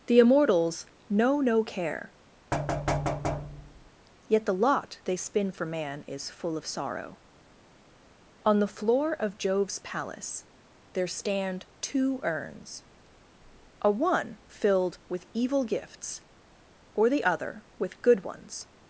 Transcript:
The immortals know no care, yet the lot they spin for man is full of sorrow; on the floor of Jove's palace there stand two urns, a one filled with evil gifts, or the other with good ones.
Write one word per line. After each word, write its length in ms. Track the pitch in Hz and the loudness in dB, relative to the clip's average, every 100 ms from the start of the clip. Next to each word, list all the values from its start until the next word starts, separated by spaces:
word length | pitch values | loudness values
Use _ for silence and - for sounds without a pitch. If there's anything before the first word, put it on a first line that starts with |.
| - | 8
The 120 | 240 | 8
immortals 640 | 233 277 285 175 165 165 - - - | 8 8 6 4 2 -4 -14 -20 -2
know 320 | 208 240 285 | 2 2 2
no 220 | 254 226 | 2 2
care, 500 | 220 - 165 - - - - - - - - - - - - - - - - - - - - - - - - | 0 -4 -4 -6 -10 -18 -20 -20 -6 -4 -2 -4 -2 -2 -2 -2 -4 -4 -8 -14 -18 -20 -20 -20 -20 -20 0
yet 160 | 214 | 2
the 100 | 214 | 2
lot 460 | 185 233 262 - - | 2 2 2 -2 -10
they 120 | - 180 | -6 -4
spin 340 | - 214 196 | -2 0 -2
for 140 | - | -4
man 380 | 160 165 147 143 | -6 -4 -6 -8
is 260 | - 139 - | -10 -10 -10
full 260 | - 170 160 | -6 -4 -4
of 80 | |
sorrow; 540 | - - 135 90 80 95 - - - - - - - - - - - - | -6 -6 -6 -6 -10 -16 -20 -20 -20 -20 -20 -20 -20 -20 -20 -20 -20 -2
on 140 | 214 208 | 2 4
the 80 | 202 | 2
floor 460 | - 214 254 302 | 0 0 2 0
of 240 | - 208 185 | -2 -4 -2
Jove's 420 | 190 196 196 - | 0 0 0 -4
palace 680 | - 170 120 - - - - - - - - | -8 -8 -8 -10 -12 -14 -16 -20 -20 -20 -8
there 140 | 190 180 | -4 -4
stand 600 | - 214 196 190 185 - - | -4 -4 -2 -2 -6 -12 -12
two 400 | - 269 262 262 | -4 0 0 0
urns, 600 | - 156 80 71 - - - - - - - - - - - - | -2 -4 -8 -14 -16 -18 -18 -20 -20 -20 -20 -20 -20 -20 -20 0
a 100 | 208 | 0
one 480 | 208 339 247 - - - | 2 2 0 -2 -14 -20
filled 520 | - 208 190 180 - - | 0 2 4 0 -4 -8
with 180 | 180 - | -8 -6
evil 320 | 226 247 277 | -4 0 0
gifts, 560 | 233 196 - - - - - - - - - - - | 0 -4 -6 -14 -12 -14 -18 -20 -20 -20 -20 -20 -8
or 140 | - 226 | 2 2
the 160 | 285 | 4
other 400 | - 160 - 214 - - | 2 0 -4 -10 -18 -6
with 240 | 185 - | -6 2
good 200 | 240 233 | 4 4
ones. 420 | - - - - - - | 2 -12 -14 -16 -16 -20